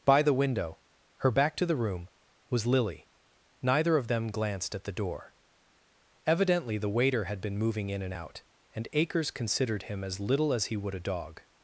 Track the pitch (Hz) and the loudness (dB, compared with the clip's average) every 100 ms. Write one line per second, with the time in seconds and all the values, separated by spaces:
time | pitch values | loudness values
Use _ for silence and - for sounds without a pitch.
0 | - 139 147 131 139 113 85 - _ _ | 6 6 6 4 2 0 -2 -6 _ _
1 | _ _ 131 113 147 - 170 147 110 90 | _ _ 2 4 2 0 -2 0 0 -2
2 | 87 _ _ _ _ 120 113 131 107 76 | -8 _ _ _ _ -2 2 2 2 -4
3 | - _ _ _ _ _ 127 139 165 156 | -16 _ _ _ _ _ 0 2 4 2
4 | 120 117 113 107 107 98 - 95 - 95 | 2 -2 0 -2 -2 -2 -6 -6 -6 -4
5 | 98 78 - _ _ _ _ _ _ _ | -4 -4 -10 _ _ _ _ _ _ _
6 | _ _ - 170 185 175 123 107 104 107 | _ _ -2 2 2 2 0 -2 0 2
7 | 131 127 90 101 101 101 113 107 101 98 | 2 2 -2 -4 -4 0 0 0 -2 -4
8 | 95 85 82 - _ _ _ - 117 151 | -6 -8 -10 -16 _ _ _ -8 -2 -2
9 | 165 170 151 - 117 - 123 104 - 101 | 0 -2 -2 -4 -4 0 0 -2 -4 -6
10 | 98 95 101 139 151 120 - 107 101 92 | -6 -6 0 2 2 0 -2 -4 -4 -4
11 | 92 90 80 82 _ _ | -4 -4 -6 -14 _ _